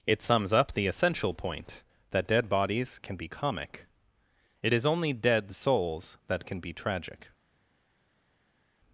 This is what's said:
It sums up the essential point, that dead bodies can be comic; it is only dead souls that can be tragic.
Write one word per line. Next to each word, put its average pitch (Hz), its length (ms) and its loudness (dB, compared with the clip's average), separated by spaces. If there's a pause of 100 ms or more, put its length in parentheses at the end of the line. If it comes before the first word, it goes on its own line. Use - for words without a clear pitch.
It - 160 2
sums 107 280 4
up 117 200 4
the 101 160 0
essential 101 480 0
point, - 480 -8 (280)
that 92 180 0
dead 110 200 4
bodies 101 500 0
can - 180 -8
be 82 100 -10
comic; 87 640 -6 (760)
it 113 100 4
is 117 140 2
only 160 260 2
dead 110 380 2
souls 90 760 0
that 90 200 -2
can 95 140 -6
be 82 140 -10
tragic. - 540 -6 (1700)